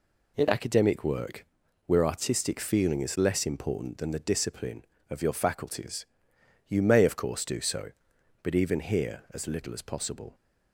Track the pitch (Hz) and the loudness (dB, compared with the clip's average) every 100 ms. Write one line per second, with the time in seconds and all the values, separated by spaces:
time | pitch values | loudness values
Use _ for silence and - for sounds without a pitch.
0 | _ _ _ - 147 202 123 113 104 - | _ _ _ 0 2 2 4 4 4 2
1 | 78 64 58 - _ _ _ _ - 87 | -2 -2 -4 -10 _ _ _ _ 2 4
2 | 82 78 - 120 - - - 107 92 71 | 4 0 -2 -2 -2 -4 0 2 4 2
3 | 67 - 95 95 - 71 - 57 62 - | -2 2 0 2 -4 -4 -4 -4 -6 -6
4 | 78 78 87 98 - - 64 58 _ _ | -6 -4 -2 0 -2 -6 -10 -10 _ _
5 | _ 73 82 - 90 - 71 - 58 - | _ -2 -2 2 -2 -2 -10 -10 -10 -12
6 | - _ _ _ _ _ _ 98 101 117 | -14 _ _ _ _ _ _ 2 6 8
7 | 87 - 64 - - 60 - - 50 _ | 6 4 -6 -6 -6 -4 -4 -6 -10 _
8 | _ _ _ _ 87 90 90 85 80 101 | _ _ _ _ 0 2 2 0 0 0
9 | 62 53 _ - - 80 65 58 - 73 | 0 -6 _ -10 -6 -6 -6 -12 -8 -8
10 | - - - _ _ _ _ | -6 -8 -12 _ _ _ _